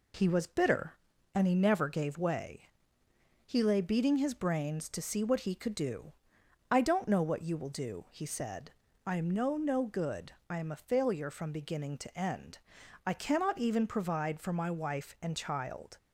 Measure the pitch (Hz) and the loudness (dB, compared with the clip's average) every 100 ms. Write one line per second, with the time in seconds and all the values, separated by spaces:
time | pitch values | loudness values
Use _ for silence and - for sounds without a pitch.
0 | _ - 185 175 165 - 349 - 160 - | _ 0 4 4 0 2 4 4 0 -14
1 | _ _ _ 202 190 180 202 196 147 156 | _ _ _ 2 4 6 4 4 2 0
2 | 147 151 175 139 85 - _ _ _ _ | -4 -2 -2 -2 -6 -14 _ _ _ _
3 | _ _ _ _ _ 240 214 202 175 220 | _ _ _ _ _ 2 4 4 2 2
4 | 262 285 285 247 180 160 147 156 - - | 4 4 2 0 0 0 0 -4 -6 -8
5 | - 208 220 254 - 185 233 208 139 107 | -4 -2 2 2 0 -4 -6 -4 -4 -4
6 | - - _ _ _ _ _ 247 269 359 | -12 -20 _ _ _ _ _ 4 6 2
7 | 214 196 160 160 165 160 139 143 123 90 | 4 2 4 0 -2 -4 -6 -6 -6 -6
8 | - - 151 - 123 95 143 _ _ _ | -12 -12 -10 -6 -6 -8 -12 _ _ _
9 | - 180 170 190 262 302 302 262 240 196 | -4 -2 0 2 0 0 0 0 0 -2
10 | 151 98 85 - _ 170 160 151 - 247 | -2 -4 -10 -20 _ -6 -4 -8 0 2
11 | 262 160 147 - 160 151 147 156 143 143 | 2 0 -6 -6 -6 -6 -4 -4 -4 -8
12 | - - 185 98 69 - _ - - - | -10 -4 -4 -4 -10 -20 _ -20 -20 -8
13 | - 175 - 302 381 392 233 226 226 220 | -6 -6 0 2 2 0 0 2 2 0
14 | 180 160 156 156 - 175 170 170 156 143 | -2 -2 -2 -4 -2 -2 -2 -4 -4 -4
15 | - - 165 160 - 143 127 - - - | -6 -10 -6 -6 -4 -4 -4 -8 -14 -20
16 | _ | _